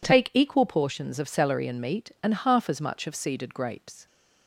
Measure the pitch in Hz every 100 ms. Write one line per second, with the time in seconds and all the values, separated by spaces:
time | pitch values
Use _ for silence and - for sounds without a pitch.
0 | - 262 247 - 285 277 240 165 143 -
1 | 135 127 147 - 143 131 131 123 123 202
2 | - - 214 208 262 247 - 143 147 131
3 | - - 160 131 127 - 123 107 - -
4 | - _ _ _